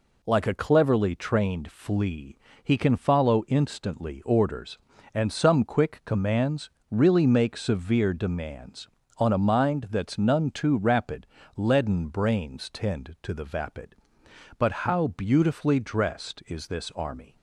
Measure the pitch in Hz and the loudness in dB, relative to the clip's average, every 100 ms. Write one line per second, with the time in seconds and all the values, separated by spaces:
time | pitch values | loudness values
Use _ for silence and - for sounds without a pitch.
0 | _ _ - 110 107 95 - 151 143 120 | _ _ 0 0 0 -4 2 4 6 2
1 | 101 85 - 113 98 87 73 - - 104 | 2 -2 0 0 2 -2 -8 -12 -4 -2
2 | 98 80 69 - _ - - 139 143 117 | -2 -4 -12 -20 _ -14 -2 2 2 2
3 | - 143 127 113 - 139 143 - 101 78 | 2 4 4 2 2 0 0 -4 -8 -6
4 | 82 69 - 117 101 65 58 - _ - | -10 -10 0 2 2 -2 -12 -20 _ -20
5 | - 110 110 - 160 160 117 - 156 - | -8 -4 -4 2 4 4 2 0 0 -2
6 | - 107 101 113 135 151 - _ _ 107 | -4 -2 0 0 0 -4 -10 _ _ 2
7 | 165 180 143 120 117 - - 101 90 117 | 4 6 4 4 2 -2 -2 -2 0 2
8 | 101 85 95 87 78 67 62 - - _ | 2 0 -4 -4 -6 -12 -16 -20 -20 _
9 | _ - 113 98 104 113 139 147 110 101 | _ -2 0 2 2 2 2 -2 -4 -6
10 | 90 - 104 151 151 - 151 127 104 120 | -4 0 2 2 0 -2 0 0 2 0
11 | - 78 - - - - 107 135 113 90 | -2 -12 -14 -20 -16 -4 0 2 2 -2
12 | 80 98 104 110 78 65 - - 107 80 | -2 -2 0 0 -4 -12 -16 -6 -6 -6
13 | 65 80 - 80 73 80 73 - - _ | -10 -12 -8 -8 -6 -8 -8 -12 -18 _
14 | _ _ - - - - 117 - - 180 | _ _ -20 -20 -20 -2 -2 -2 -2 0
15 | 151 - 95 143 165 - 147 139 113 110 | -2 -4 2 4 2 0 0 0 0 -2
16 | 98 - - - - 80 - 85 - - | -2 -4 -16 -16 -10 -10 -6 -8 -8 -8
17 | 76 69 - _ | -8 -8 -18 _